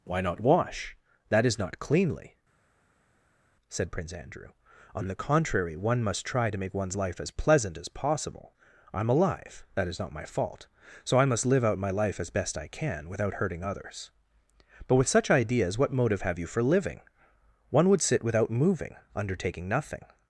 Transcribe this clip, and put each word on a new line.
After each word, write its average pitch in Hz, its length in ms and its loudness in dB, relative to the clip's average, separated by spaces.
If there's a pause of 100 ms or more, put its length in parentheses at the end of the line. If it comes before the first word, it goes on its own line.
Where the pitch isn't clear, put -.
"Why 90 160 -2
not 90 200 -2
wash? - 580 2 (320)
That 110 160 4
is 120 140 2
not 92 200 -4
cleanly," 147 580 0 (1300)
said - 240 -4
Prince 85 220 -8
Andrew; - 340 -16 (460)
"on - 140 -6
the 95 80 -6
contrary 104 600 0
one 113 260 0
must 101 220 -2
try 117 260 0
to 101 60 -4
make 95 160 -4
one's 98 240 -4
life 95 240 -4
as 78 120 -8
pleasant 113 460 2
as - 120 -12
possible. - 640 -6 (380)
I'm 110 160 -2
alive, 147 560 0 (100)
that 90 140 0
is 85 100 -8
not 92 140 -6
my 76 120 -10
fault, - 440 -6 (340)
so 127 160 4
I 139 60 6
must 120 200 0
live 127 200 4
out 104 140 2
my 98 120 -2
life 98 300 -2
as 85 100 -6
best 92 260 -4
I 76 120 -10
can 85 400 -8
without 92 260 -2
hurting 90 280 -4
others." - 500 -10 (760)
"But 127 80 4
with 131 140 4
such 220 220 4
ideas 110 460 2
what 139 140 2
motive 120 300 2
have 87 180 -2
you 85 80 -6
for 117 160 -2
living? 143 380 2 (680)
One 165 180 4
would 196 120 4
sit - 220 2
without 110 260 2
moving, 143 460 0 (180)
undertaking 92 540 -4
nothing..." 123 380 -4 (240)